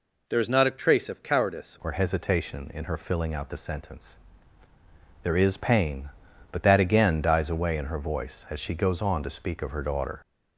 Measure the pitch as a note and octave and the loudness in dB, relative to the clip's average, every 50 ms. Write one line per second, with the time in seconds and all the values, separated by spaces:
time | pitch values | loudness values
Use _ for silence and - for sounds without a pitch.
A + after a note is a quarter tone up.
0 | _ _ _ _ _ _ A#2+ A#2+ A2 G2+ B2+ C3+ C3+ C3 C3 - - E3+ D3 B2 | _ _ _ _ _ _ 0 0 0 2 4 4 4 2 0 0 4 4 4 4
1 | - - A2 _ - - D3+ C3 A2+ G2 E2+ D#2 - - - - - E2 D2+ F2 | 2 -4 -10 _ -2 0 2 2 2 0 -4 -8 -12 -14 -16 -6 -6 -4 0 0
2 | F#2+ F2 - F2+ - - F#2+ E2+ - - - D2 C#2 - - D#2 D2 E2 E2 D2+ | 0 0 0 -2 0 2 0 0 0 -4 -8 -10 -10 -8 -8 -8 -6 -6 -6 -6
3 | - - F#2 E2+ E2 D#2+ D#2 D2 C#2 - D2+ - - - D#2 D2 - - C2+ - | -2 -4 -2 -2 0 -2 -2 -4 -6 -8 -10 -10 -6 -6 -6 -8 -8 -12 -16 -16
4 | - - - - - - - - _ - - - - _ _ - - - - - | -16 -18 -20 -20 -20 -20 -20 -20 _ -20 -20 -20 -20 _ _ -20 -20 -20 -20 -20
5 | - - - - - F2 D#2+ F2+ F#2+ G2 F#2+ - - - B2 G#2+ E2+ D2+ C#2+ C2+ | -20 -20 -20 -8 -4 0 2 4 4 2 2 -2 0 2 2 2 2 0 -4 -8
6 | C#2 C#2+ - - - - - - - - - - - G2+ G2 G2 F#2+ F2 G#2+ A2 | -10 -12 -14 -18 -20 -20 -20 -20 -20 -8 -8 2 6 6 8 8 6 4 4 4
7 | A2 F#2 E2 D#2 D2 E2 D#2+ E2 D#2+ D#2 E2 D#2+ F2 E2+ D#2+ D2+ C#2 C#2 D#2+ D2+ | 6 4 2 2 2 4 2 2 2 0 -2 -2 0 -2 -2 -2 -4 -4 -6 -6
8 | D2 D#2+ D#2 B1+ A#1+ C2+ - - - - D#2 D2+ - - F2 D#2+ G2+ F#2 F2+ E2+ | -4 -4 -4 -4 -6 -8 -10 -16 -12 -10 -8 -8 -6 -6 -2 0 0 0 0 0
9 | G#2 G2+ F#2 D#2 C#2+ C2+ - - - F2 E2 - D2+ C#2 C2+ D2 C#2 C#2+ C#2+ C#2+ | 0 0 0 -2 -2 -6 -8 -6 -6 -6 -6 -4 -6 -6 -4 -4 -4 -2 -2 -2
10 | C2 - - - _ _ _ _ _ _ _ | -4 -4 -6 -10 _ _ _ _ _ _ _